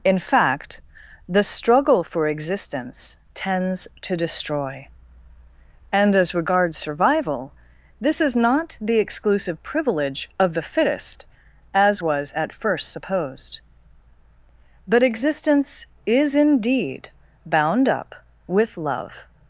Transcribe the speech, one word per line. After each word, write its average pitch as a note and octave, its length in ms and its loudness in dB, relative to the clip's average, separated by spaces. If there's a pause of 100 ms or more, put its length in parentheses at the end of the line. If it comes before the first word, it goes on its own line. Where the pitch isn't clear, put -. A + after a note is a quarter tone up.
In F#3+ 140 2
fact, E3 640 -2 (480)
the F#3+ 140 4
struggle B3 600 2
for D#3 240 -2
existence D3+ 880 -4 (180)
tends F#3 520 -2 (140)
to F#3 160 -4
destroy; C#3+ 720 -6 (1040)
and G3+ 240 4
as F3+ 180 4
regards F3+ 420 0
survival, D#3+ 800 -2 (460)
this C#4+ 200 0
is C#4+ 160 0
not B3 460 0
the A3 160 0
exclusive G3+ 640 0
privilege D#3+ 680 -4 (120)
of F3+ 160 2
the D#3+ 80 -2
"fittest," - 640 -2 (440)
as G3+ 300 4
was D3 360 -2
at D#3 180 -4
first - 400 -4
supposed. D#3 680 -6 (1300)
But A#3 160 4
existence C#4+ 840 0 (200)
is C4+ 300 2
indeed B3 760 2 (360)
bound E3 420 2
up - 260 -4 (320)
with G#3 280 0
love. C#3 520 -6 (220)